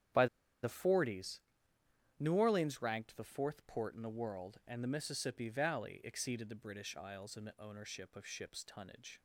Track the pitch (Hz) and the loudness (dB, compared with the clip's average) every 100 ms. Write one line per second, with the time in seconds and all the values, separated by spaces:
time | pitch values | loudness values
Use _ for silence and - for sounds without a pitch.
0 | _ - 123 _ _ _ 117 - 185 190 | _ 6 6 _ _ _ -4 2 6 6
1 | 135 95 - - _ _ _ _ _ _ | 6 0 -6 -10 _ _ _ _ _ _
2 | _ _ 147 180 226 196 156 135 117 110 | _ _ 2 6 6 6 4 0 0 0
3 | 110 - 110 - 139 151 - - 110 110 | -4 -10 -8 0 -2 -2 -6 -2 -2 -4
4 | 113 110 113 95 92 - - 120 123 147 | -6 -2 -2 -2 -8 -10 -10 -4 -2 -2
5 | 147 143 135 - 113 117 156 139 101 92 | -2 -4 -4 -4 -4 0 0 0 -6 -10
6 | 117 - - 120 107 107 107 101 98 - | -10 -6 -4 -4 -4 -8 -10 -8 -8 -8
7 | 95 98 101 113 107 - 107 104 104 - | -8 -8 -10 -10 -10 -10 -12 -10 -10 -10
8 | 92 101 - - 92 - - - 92 - | -10 -12 -10 -8 -8 -8 -10 -12 -12 -14
9 | - - | -16 -16